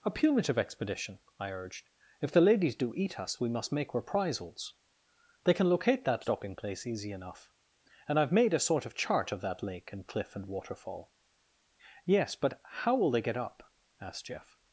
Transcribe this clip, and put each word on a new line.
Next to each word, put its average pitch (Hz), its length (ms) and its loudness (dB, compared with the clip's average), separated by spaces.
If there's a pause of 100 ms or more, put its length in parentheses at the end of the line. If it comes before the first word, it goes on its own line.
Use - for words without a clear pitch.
"A 220 60 2
punitive 254 480 2
expedition," 101 600 -4 (200)
I 98 120 -6
urged. 95 360 -10 (340)
"If 143 100 -4
the 175 100 8
ladies 185 340 6
do 120 200 -2
eat 98 240 -4
us 92 200 -8
we 120 100 0
must 117 220 -2
make 143 220 -2
reprisals." 123 800 -4 (680)
"They 175 100 6
can 180 160 4
locate 233 360 2
that 117 200 0
stopping 101 340 -2
place 98 320 -8
easy 104 260 -6
enough, 92 380 -12 (560)
and 151 140 2
I've 147 120 2
made 220 200 6
a 151 80 2
sort 151 240 2
of 117 100 -12
chart - 380 0
of 95 80 -4
that 95 220 -4
lake 92 280 -8
and 98 160 -10
cliff - 300 -6
and 98 100 -8
waterfall." - 680 -10 (920)
"Yes, 185 320 2
but - 260 -2
how - 340 -2
will 196 140 4
they 117 120 2
get 120 160 -2
up?" - 340 -10 (300)
asked - 240 -12
Jeff. - 320 -14 (140)